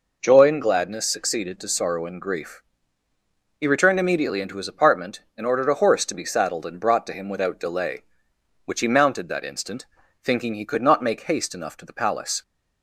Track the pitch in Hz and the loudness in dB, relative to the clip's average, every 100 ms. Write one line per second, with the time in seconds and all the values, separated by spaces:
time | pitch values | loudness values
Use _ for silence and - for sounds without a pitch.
0 | _ _ - 131 143 151 110 92 90 110 | _ _ 8 10 10 6 2 2 0 -4
1 | - - - 120 90 95 98 - 95 85 | -6 -4 -4 -4 -6 -10 -6 -2 -2 -2
2 | 85 90 92 87 71 - _ _ _ _ | -6 -8 -6 -6 -8 -18 _ _ _ _
3 | _ _ _ _ _ _ 147 139 185 190 | _ _ _ _ _ _ 0 4 4 4
4 | 180 175 127 98 98 98 92 - 151 95 | 0 0 0 -2 -6 -8 -12 4 4 4
5 | 90 - _ - 117 127 131 143 202 123 | -4 -14 _ -8 -2 0 0 2 4 4
6 | - 87 87 120 92 87 85 87 107 117 | 0 -6 -4 -2 -2 -2 -8 -2 0 0
7 | - 90 98 95 95 - 87 90 85 64 | 0 -10 -8 -2 -2 -2 -6 -4 -4 -6
8 | _ _ _ _ _ _ - - 117 131 | _ _ _ _ _ _ -10 -4 2 4
9 | 143 117 85 73 67 71 - - - _ | 2 0 -8 -8 -8 -10 -10 -12 -14 _
10 | _ _ - 120 117 107 104 113 127 156 | _ _ -2 -2 -2 -8 -6 0 2 2
11 | 120 107 - 151 - 90 80 - 170 - | 0 -4 -4 -4 -4 -8 -12 -14 -18 -4
12 | 110 80 - - _ _ _ _ | -4 -4 -6 -8 _ _ _ _